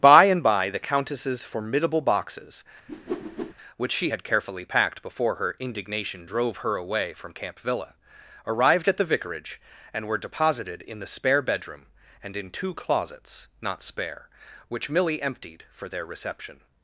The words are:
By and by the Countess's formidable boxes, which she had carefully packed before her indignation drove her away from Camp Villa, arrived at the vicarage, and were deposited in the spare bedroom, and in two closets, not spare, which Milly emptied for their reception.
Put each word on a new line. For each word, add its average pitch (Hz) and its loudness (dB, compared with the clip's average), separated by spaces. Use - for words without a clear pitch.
By 147 12
and 185 4
by 101 4
the 95 -4
Countess's 139 -2
formidable 143 -2
boxes, - -2
which 120 -4
she 165 -2
had 113 -4
carefully 98 0
packed 107 0
before 110 -2
her 95 -4
indignation 104 -8
drove 110 -2
her 110 -4
away 92 -4
from 85 -14
Camp 90 -10
Villa, 120 -4
arrived 139 4
at 185 0
the 185 0
vicarage, 87 -4
and 110 -6
were 107 -2
deposited 107 -2
in 110 -12
the 98 -8
spare 135 2
bedroom, 95 -4
and 98 -10
in 95 -8
two 185 -6
closets, - -4
not 98 -4
spare, - -8
which 117 -6
Milly 156 0
emptied 92 -8
for - -12
their 87 -6
reception. 82 -10